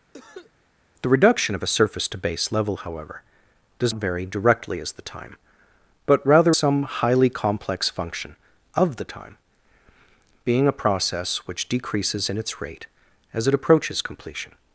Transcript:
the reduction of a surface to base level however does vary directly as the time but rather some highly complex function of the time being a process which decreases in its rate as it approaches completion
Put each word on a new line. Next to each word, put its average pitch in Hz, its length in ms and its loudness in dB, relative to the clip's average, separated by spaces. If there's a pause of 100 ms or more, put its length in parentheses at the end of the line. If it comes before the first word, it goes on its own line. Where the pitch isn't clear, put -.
(1040)
the 127 60 -2
reduction 135 460 4
of 90 80 -4
a 95 40 -4
surface - 420 0
to - 80 -8
base 87 340 -4
level 104 260 0
however 80 460 -10 (560)
does 117 160 -2
vary 92 320 -4
directly 98 540 2
as 76 120 -10
the - 100 -18
time - 340 -14 (720)
but 139 200 4
rather 160 300 6
some 143 320 2
highly 127 460 2
complex 104 600 -2
function - 460 -8 (380)
of 160 220 0
the 98 80 -8
time - 320 -14 (1080)
being 127 220 2
a 143 60 4
process 92 760 -2
which - 220 -10
decreases 107 600 -4
in 98 80 -4
its - 220 -8
rate - 260 -12 (480)
as 113 120 -2
it 135 80 4
approaches - 480 2
completion - 500 -12 (240)